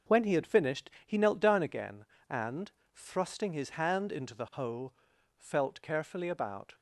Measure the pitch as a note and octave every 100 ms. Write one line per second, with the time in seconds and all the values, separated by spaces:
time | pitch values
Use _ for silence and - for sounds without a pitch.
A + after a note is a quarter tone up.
0 | _ A3+ G#3+ E3+ - A3 C#3 C3+ - -
1 | _ G#3+ G#3+ G#3 G#3 G3+ D3+ A#2 G2+ G2+
2 | - _ _ A2 A2 C#3 G#3 _ _ -
3 | - F#3 F3 - G#3 D#3 C3+ - D#3+ F#3+
4 | G3+ D3+ B2+ A#2 A#2 - B2 A#2 C3 _
5 | _ _ _ _ - D#3 C3+ - - D#3
6 | D#3 F3+ F3 F3 G#2+ G2 G#2 -